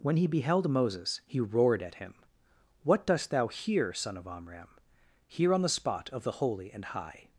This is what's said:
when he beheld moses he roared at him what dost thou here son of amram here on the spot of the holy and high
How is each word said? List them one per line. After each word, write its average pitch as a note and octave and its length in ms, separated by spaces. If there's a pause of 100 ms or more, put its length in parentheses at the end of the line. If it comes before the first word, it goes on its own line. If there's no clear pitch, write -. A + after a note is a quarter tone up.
when D3+ 160
he F3+ 80
beheld E3 420
moses A#2+ 600
he C3+ 120
roared A2+ 440
at F2 120
him F#2 200 (680)
what F#3 220
dost E3+ 240
thou B2 180
here D3+ 460
son G2+ 240
of F2+ 80
amram F2 440 (580)
here F3 260
on F#3 80
the F3+ 80
spot F#2+ 400
of B2+ 160
the A#2 80
holy G2+ 400
and G2+ 140
high - 420 (100)